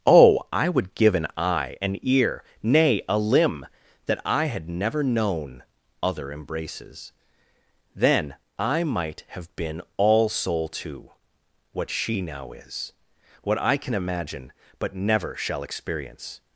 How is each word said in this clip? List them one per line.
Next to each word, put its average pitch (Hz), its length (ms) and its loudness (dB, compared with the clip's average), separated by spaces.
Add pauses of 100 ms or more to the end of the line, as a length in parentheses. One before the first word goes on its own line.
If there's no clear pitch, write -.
Oh, 127 340 10 (120)
I 117 160 0
would 139 280 -2
give 107 180 6
an 80 140 0 (100)
eye, 80 420 -2
an 98 220 -2
ear, 127 420 0 (200)
nay 135 440 2
a 107 120 2
limb, 107 480 2 (400)
that 107 180 0
I 131 220 0
had 98 200 -6
never 104 360 -2
known 92 580 -2 (400)
other 78 300 -4
embraces! 78 800 -10 (840)
Then 95 380 2 (240)
I 131 260 -2
might 90 460 -4
have - 260 -12
been 80 240 -4 (180)
all 110 300 6
soul 82 420 -2
too: 69 420 -10 (640)
what 90 180 -4
she - 280 -4
now 71 320 -8
is, - 420 -12 (500)
what 101 180 0
I 117 160 2
can - 160 -6
imagine 87 600 -4 (260)
but 95 160 -6
never 95 400 0
shall 76 260 -4
experience. - 800 -8 (140)